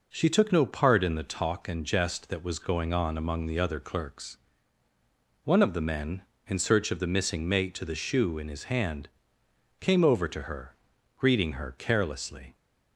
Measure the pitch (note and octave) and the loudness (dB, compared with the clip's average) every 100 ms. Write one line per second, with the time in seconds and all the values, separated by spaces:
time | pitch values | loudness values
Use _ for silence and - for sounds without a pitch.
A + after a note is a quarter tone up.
0 | _ - D#3+ F3+ G#3+ F3 C3 - C#3 A2 | _ 0 2 4 4 4 2 4 6 6
1 | F2 D#2+ D#2 - E2 F2 - E2+ D#2 G2 | 4 -2 -6 -4 -2 -2 -6 -6 0 0
2 | F2 - - E2+ F2 D#2+ - E2+ E2 F2 | 0 -4 -8 -8 -6 -6 -2 0 0 0
3 | E2 D#2+ D#2+ E2 D#2+ D#2+ F2+ D#2 - F2 | 0 -2 -2 -2 -2 -2 -2 -4 -6 -6
4 | C#2+ - - - _ _ _ _ _ _ | -6 -12 -18 -18 _ _ _ _ _ _
5 | _ _ _ _ - C#3+ F#3+ E2+ D#2+ D2+ | _ _ _ _ 0 4 4 2 -2 -2
6 | D2 F#2+ _ _ - F#2+ - G#2+ - F2+ | -4 -8 _ _ -6 -4 2 2 2 -4
7 | F2+ F#2+ - E2 E2+ G2 F#2 - E2 D#2+ | 0 0 -2 -4 0 0 0 -6 -8 -6
8 | - C3+ G2 D#2 D2+ C#2+ - B2+ F#2 D2 | -2 0 0 -2 -8 -10 -6 -4 -2 -6
9 | C#2+ _ _ _ _ _ _ _ - F#3 | -12 _ _ _ _ _ _ _ 2 4
10 | D#3+ A2+ E2 D#2 C#2+ C#2+ - _ _ _ | 6 4 0 -4 -8 -10 -12 _ _ _
11 | _ _ C3 A#2+ E2 C2+ C2 - - A2+ | _ _ 2 2 0 -4 -10 -8 0 0
12 | E2+ C2+ - C2+ C2+ _ _ _ _ | 0 -4 -12 -14 -18 _ _ _ _